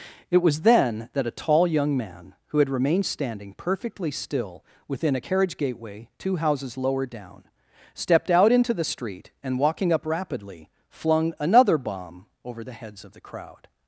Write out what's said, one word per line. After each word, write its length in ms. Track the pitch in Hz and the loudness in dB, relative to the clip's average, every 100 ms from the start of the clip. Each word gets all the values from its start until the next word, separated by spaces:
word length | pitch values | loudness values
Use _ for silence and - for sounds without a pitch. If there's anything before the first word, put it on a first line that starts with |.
| - - _ | -20 -20 _
It 80 | 180 | 2
was 240 | 170 147 | 4 4
then 480 | 185 240 127 110 113 | 4 6 4 -2 -4
that 140 | 143 120 | -4 -4
a 40 | |
tall 360 | - - 151 175 | -6 2 2 4
young 280 | 151 147 | 2 0
man 400 | 135 101 90 85 - _ | -2 -4 -12 -18 -20 _
who 100 | 147 | 0
had 120 | 139 | 0
remained 360 | 131 139 180 | 2 0 0
standing 480 | 190 - 131 107 101 | -2 -4 -6 -6 -12
perfectly 560 | - - 190 233 - 170 | -8 -6 -4 -6 -6 -6
still 540 | - - 139 101 87 _ _ - | -6 -4 -4 -4 -10 _ _ -8
within 280 | 139 160 | -2 0
a 60 | 131 | 0
carriage 380 | - 190 190 - | 0 0 0 0
gateway, 520 | 139 104 110 104 117 _ | -4 -4 -12 -14 -16 _
two 180 | 190 180 | -4 0
houses 420 | 156 143 131 131 | 0 0 -4 -4
lower 280 | 131 135 131 | -2 -2 -4
down, 380 | 113 90 92 - _ _ _ - | -8 -14 -18 -20 _ _ _ -20
stepped 360 | - - 165 - | -14 4 4 6
out 220 | 175 214 | 4 6
into 220 | 247 240 | 6 2
the 100 | 196 | -2
street 500 | 160 - 117 90 - _ | -4 -6 -8 -10 -16 _
and 180 | 131 127 | -4 0
walking 340 | 147 156 180 | 0 0 0
up 120 | 160 | 2
rapidly 640 | 156 160 190 123 101 85 78 _ _ | 0 -6 -4 -8 -8 -16 -18 _ _
flung 440 | - 160 160 165 - | -6 0 2 0 -2
another 380 | 151 226 226 156 | 6 6 6 2
bomb 480 | 113 95 87 87 92 _ | -2 -8 -10 -16 -20 _
over 200 | 127 117 | -12 -10
the 100 | 113 | -12
heads 320 | 117 113 101 | -12 -14 -16
of 80 | 98 | -20
the 80 | - | -20
crowd. 460 | - 104 82 82 - _ | -14 -12 -12 -18 -20 _